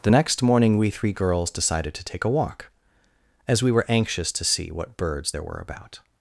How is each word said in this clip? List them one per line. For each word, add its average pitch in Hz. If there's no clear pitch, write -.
The 104
next 139
morning 120
we 107
three 107
girls 87
decided 80
to -
take -
a 107
walk, -
as 120
we 123
were 117
anxious 107
to -
see -
what 80
birds 76
there 78
were 80
about. -